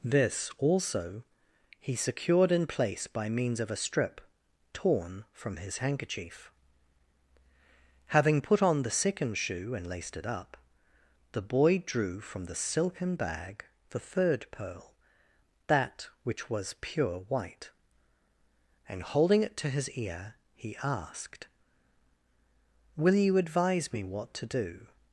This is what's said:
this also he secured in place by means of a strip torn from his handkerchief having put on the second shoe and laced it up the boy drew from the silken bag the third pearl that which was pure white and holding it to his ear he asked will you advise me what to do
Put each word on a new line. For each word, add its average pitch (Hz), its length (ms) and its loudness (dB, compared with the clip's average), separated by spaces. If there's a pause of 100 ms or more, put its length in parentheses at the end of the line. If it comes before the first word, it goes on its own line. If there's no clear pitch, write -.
this 123 540 2
also 120 640 0 (560)
he 131 160 -4
secured 175 560 2
in 175 140 4
place 110 400 -2
by 107 240 -4
means 120 300 0
of 110 100 -2
a 110 60 -2
strip - 440 -2 (520)
torn 98 640 0
from 98 240 -8
his 90 220 -8
handkerchief 127 720 -6 (1600)
having 151 340 6
put 208 200 4
on 160 220 4
the 143 80 -2
second 160 460 0
shoe 101 380 -4
and 92 100 -6
laced 90 300 -8
it - 100 -8
up 101 320 -6 (760)
the 113 80 -2
boy 151 440 4
drew 101 360 -2
from 95 240 -10
the - 100 -10
silken 180 600 -2
bag 87 500 -6 (240)
the 120 100 -6
third 170 520 0
pearl - 440 -10 (720)
that 139 400 2 (160)
which - 260 -4
was 104 320 -4
pure 92 400 -2
white 98 480 -6 (1160)
and 92 160 -8
holding 185 400 4
it 208 120 -6
to - 140 -4
his 135 220 -2
ear 98 440 -6 (200)
he 107 220 -10
asked - 680 -6 (1500)
will 165 160 6
you 196 240 6
advise 175 560 2
me 107 100 -2
what 98 320 -6
to - 120 -6
do 98 400 -4 (260)